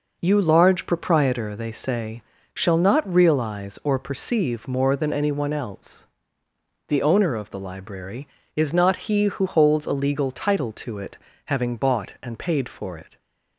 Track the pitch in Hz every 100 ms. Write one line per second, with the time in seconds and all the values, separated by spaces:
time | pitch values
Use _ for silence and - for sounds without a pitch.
0 | _ _ 170 208 165 160 185 180 - 165
1 | - 160 139 123 107 104 113 113 - 120
2 | 110 113 _ _ _ - - 165 185 247
3 | 202 175 175 143 113 101 101 - 147 131
4 | - 139 - 240 147 117 - 127 135 135
5 | 151 147 151 143 143 147 113 - - -
6 | - _ _ _ _ _ _ _ _ 147
7 | 147 196 185 113 104 98 95 95 98 98
8 | 92 113 147 _ _ - 151 175 180 185
9 | - 208 208 - 190 - 151 151 - 143
10 | 143 143 135 - - 196 123 - - 104
11 | 98 - _ _ - 135 123 117 135 120
12 | 90 - 123 113 - 151 127 - 98 82
13 | - - _ _ _